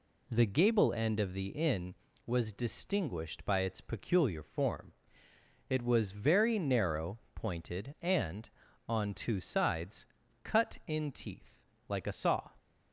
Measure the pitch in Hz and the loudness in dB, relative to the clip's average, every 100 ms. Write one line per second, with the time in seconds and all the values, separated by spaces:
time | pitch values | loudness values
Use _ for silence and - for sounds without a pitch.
0 | _ _ _ 113 113 101 202 220 131 92 | _ _ _ 2 4 4 4 6 4 4
1 | 113 107 98 95 95 - 160 98 90 - | 0 2 0 0 -4 0 0 2 -2 -8
2 | _ _ - 123 110 - 120 - - 202 | _ _ -2 0 0 -2 -4 -4 -2 -2
3 | 156 87 82 - - 98 95 - - 110 | 0 -4 -6 -6 0 2 2 -4 -8 -8
4 | - 180 131 80 - - 135 78 - _ | 0 2 2 0 -6 -2 0 -2 -10 _
5 | _ - - - _ _ _ 131 120 117 | _ -20 -20 -20 _ _ _ -2 2 2
6 | 104 101 120 190 226 220 147 123 90 78 | 2 0 2 4 2 2 2 2 2 0
7 | 82 110 _ - 104 85 - 87 117 - | -4 -8 _ -6 -4 -4 -4 -6 -6 -6
8 | 170 180 85 95 - _ - _ - 113 | 0 0 0 -6 -10 _ -20 _ -2 0
9 | 104 98 - 101 - 190 160 82 90 - | 0 -2 -2 -2 0 0 0 0 -4 -10
10 | - _ _ _ - 143 - - - 156 | -14 _ _ _ 0 0 0 -6 -4 -2
11 | 151 - - 90 - - _ _ _ 101 | -2 -4 -8 -10 -16 -20 _ _ _ -4
12 | 101 - 175 131 - - _ _ _ | -2 0 2 0 -2 -20 _ _ _